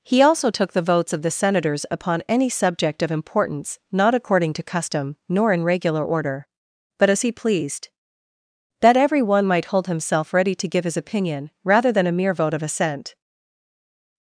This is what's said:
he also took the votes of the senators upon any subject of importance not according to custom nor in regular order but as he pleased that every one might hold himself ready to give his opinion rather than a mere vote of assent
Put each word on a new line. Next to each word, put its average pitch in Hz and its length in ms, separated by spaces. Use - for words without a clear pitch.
he 254 180
also 294 280
took 202 260
the 185 80
votes 170 320
of 151 100
the 165 80
senators 165 600
upon 170 380
any 254 200
subject 175 540
of 156 80
importance 156 680
not 202 240
according 180 400
to - 80
custom 147 540
nor 202 260
in 170 100
regular 170 400
order 147 440
but 196 120
as 196 140
he 240 80
pleased 180 580
that 233 140
every 285 260
one 202 240
might 175 200
hold 185 220
himself 160 460
ready 185 220
to 180 140
give 180 160
his 170 100
opinion 156 560
rather 233 260
than 196 160
a 170 60
mere 185 200
vote 156 200
of 160 100
assent 151 520